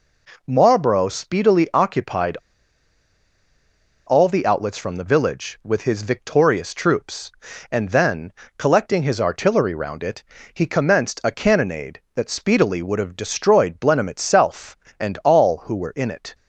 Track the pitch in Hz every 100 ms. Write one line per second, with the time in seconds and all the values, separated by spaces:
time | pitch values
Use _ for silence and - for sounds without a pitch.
0 | _ _ - - - 127 202 247 131 101
1 | 95 - - 185 214 180 165 139 190 127
2 | - 95 87 85 _ _ _ _ _ _
3 | _ _ _ _ _ _ _ _ _ _
4 | - 135 180 185 110 101 104 - 98 90
5 | 90 147 107 67 - - 104 107 - 104
6 | 107 123 - 147 160 104 87 - 175 131
7 | - - - _ - - - 123 101 127
8 | 165 85 85 _ - - 143 180 - 190
9 | 143 113 92 90 190 220 110 80 73 78
10 | 85 - _ - - - 160 170 147 196
11 | 117 - 113 - 202 208 104 78 69 -
12 | _ - 113 - - 226 120 90 90 104
13 | 95 90 107 - 196 208 95 85 131 151
14 | 95 - - 190 98 - - _ _ _
15 | 107 90 143 165 104 82 - 107 85 -
16 | 123 82 - -